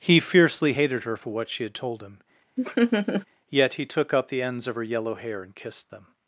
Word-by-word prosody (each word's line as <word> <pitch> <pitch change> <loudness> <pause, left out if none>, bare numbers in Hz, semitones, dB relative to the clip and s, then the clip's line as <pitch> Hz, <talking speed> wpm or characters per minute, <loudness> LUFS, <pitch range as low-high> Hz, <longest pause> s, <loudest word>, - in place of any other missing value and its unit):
He 175 -3 +8
fiercely 160 -4 +5
hated 135 -3 +1
her 115 -1 -5
for 105 - -10
what 115 0 -5
she - - -4
had 105 - -9
told 115 -4 -7
him, 100 0 -21 1.3
yet 140 -3 +4
he 145 - -4
took 150 0 -1
up 130 0 +1
the 130 -1 -3
ends 125 -1 -4
of 125 -2 -5
her 115 - -4
yellow 115 -1 -4
hair 110 -4 -9
and 95 +2 -20
kissed - - -11
them. - - -20
125 Hz, 220 wpm, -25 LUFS, 110-140 Hz, 1.3 s, He